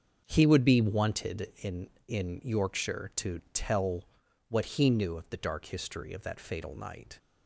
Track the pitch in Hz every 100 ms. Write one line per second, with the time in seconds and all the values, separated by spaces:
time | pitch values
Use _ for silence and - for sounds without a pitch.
0 | _ _ _ - 156 151 127 123 110 104
1 | 107 - - 92 92 - 104 87 95 _
2 | - 117 90 90 131 110 95 - - -
3 | 98 - 98 85 _ - - 107 95 87
4 | - _ _ _ _ 113 - - 139 117
5 | 95 82 - - 90 78 - 90 - -
6 | - 90 - 87 - 82 76 73 98 85
7 | - - _ _